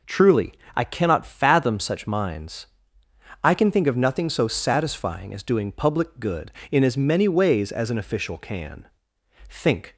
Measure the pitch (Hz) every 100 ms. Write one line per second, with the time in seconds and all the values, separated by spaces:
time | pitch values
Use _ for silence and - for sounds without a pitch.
0 | - - 196 139 90 - - - 123 -
1 | 170 156 - - 135 165 131 104 - 101
2 | - 104 98 78 82 - - _ _ _
3 | _ _ - - 147 180 214 202 147 123
4 | 127 135 165 - 117 - - 135 156 -
5 | 95 87 95 101 - 113 101 - 151 156
6 | 160 - 110 82 78 - - 143 131 127
7 | 139 170 208 170 190 117 101 - 113 117
8 | - 110 - 82 - 98 76 76 - _
9 | _ _ _ _ - - 170 104 -